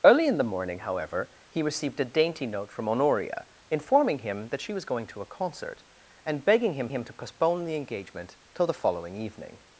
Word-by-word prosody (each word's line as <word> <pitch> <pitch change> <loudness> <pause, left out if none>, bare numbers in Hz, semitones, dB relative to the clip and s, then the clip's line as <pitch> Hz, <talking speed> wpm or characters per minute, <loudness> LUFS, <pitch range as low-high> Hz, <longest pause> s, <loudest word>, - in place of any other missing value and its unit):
Early 320 - +11
in 280 - +3
the - - +5
morning, 90 -4 -3
however, 95 -3 -3 0.2
he 165 - -2
received 150 -2 -2
a 140 - +3
dainty 155 +2 +2
note 100 -2 -6
from 110 - -4
Honoria, 135 +7 +2 0.2
informing 155 - +4
him 105 -1 -5
that 140 +2 -3
she 210 - -5
was 195 -3 -4
going 115 -2 -3
to 100 - -11
a - - -9
concert, - - -6 0.4
and 150 -3 -2
begging 220 -1 +6
him 130 -4 -4
him 130 -3 -4
to - - -14
postpone 170 +1 0
the 160 -1 -3
engagement 100 - -8 0.2
till 175 - +3
the 165 - +1
following 90 - -2
evening. 110 0 -10
140 Hz, 200 wpm, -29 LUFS, 110-170 Hz, 0.4 s, Early